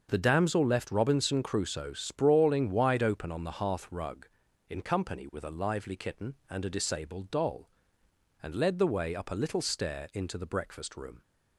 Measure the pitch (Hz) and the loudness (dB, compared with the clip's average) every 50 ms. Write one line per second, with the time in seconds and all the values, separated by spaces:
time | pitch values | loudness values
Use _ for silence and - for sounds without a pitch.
0 | _ - - 95 90 120 135 160 180 160 - 175 147 120 120 120 - - 95 104 | _ 0 -2 2 4 6 6 6 4 4 4 4 4 6 4 2 0 0 2 4
1 | 113 135 143 139 - - 139 135 127 - - 107 90 - - - 71 71 69 - | 4 6 4 2 2 2 0 0 0 2 0 0 0 0 -4 -6 -8 -8 -8 -8
2 | - - - - 135 147 151 156 160 151 143 139 135 101 92 107 127 131 127 120 | -10 -10 -2 4 6 6 8 8 6 4 4 2 0 2 2 2 4 4 4 4
3 | 120 110 104 - - 85 82 82 85 82 - - 104 98 95 87 - - 87 87 | 2 2 0 0 -4 -6 -4 -4 -6 -6 -4 -2 0 0 0 -2 -4 -8 -8 -6
4 | 82 73 64 65 - _ _ _ _ _ _ _ _ _ - 95 - - 170 185 | -6 -6 -8 -10 -18 _ _ _ _ _ _ _ _ _ -8 -8 -2 0 0 0
5 | 185 - 87 65 67 69 - 76 69 73 80 80 95 104 107 104 101 95 95 - | 0 -2 -6 -10 -10 -12 -12 -10 -10 -8 -6 -2 -2 -2 -2 -2 -4 -6 -10 -6
6 | - 98 - _ 101 123 139 _ _ _ 87 95 95 95 87 95 - - - 76 | -6 -8 -6 _ -8 -10 -10 _ _ _ -6 -4 -4 -4 -4 -2 -2 -2 -4 -4
7 | 80 78 85 92 95 - - 147 165 120 67 64 - _ _ _ _ _ _ _ | -6 -8 -10 -10 -8 -4 -2 0 0 -2 -2 -6 -16 _ _ _ _ _ _ _
8 | _ _ _ _ _ _ _ _ - 80 - 104 151 190 190 180 196 165 113 95 | _ _ _ _ _ _ _ _ -10 -6 -2 0 0 0 2 2 2 2 2 0
9 | 82 82 85 95 - - 92 80 110 - - 185 - - - - 104 80 71 71 | 0 0 -2 -4 -4 -4 -2 -2 -2 -2 -2 -2 -2 -2 -2 -2 -2 -4 -4 -6
10 | 73 - _ 101 92 90 - 90 92 82 - 95 85 - - - 76 - - - | -10 -8 _ -6 -4 -4 -6 -8 -6 -4 -4 -4 -4 -4 -12 -12 -12 -12 -10 -10
11 | 67 65 60 - _ _ _ _ _ _ _ | -12 -12 -14 -16 _ _ _ _ _ _ _